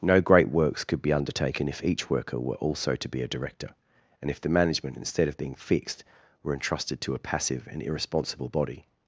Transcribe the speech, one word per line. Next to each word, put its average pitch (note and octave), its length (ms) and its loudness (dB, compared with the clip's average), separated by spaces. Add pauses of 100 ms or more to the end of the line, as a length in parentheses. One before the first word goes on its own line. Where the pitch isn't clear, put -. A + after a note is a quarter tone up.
No F#2 200 8
great F2+ 280 8
works D#2 340 2
could - 180 -2
be D2+ 120 2
undertaken C#2+ 540 -2
if C#2+ 160 -6
each - 260 -2
worker B1 300 -2
were B1 160 -4
also C#2+ 400 -2
to B1 140 -8
be B1+ 120 -4
a B1 60 -4
director, - 420 -8 (520)
and C#2+ 100 -2
if - 100 -6
the D#2 80 0
management, D#2+ 480 2
instead - 300 0
of D2 100 -4
being C#2 180 -6
fixed, - 480 -2 (400)
were D2 100 -2
entrusted C#2+ 480 -4
to - 120 -4
a B1+ 60 -4
passive - 500 -4
and D#2 140 -8
irresponsible D2+ 680 -4
body. C#2 400 -4 (200)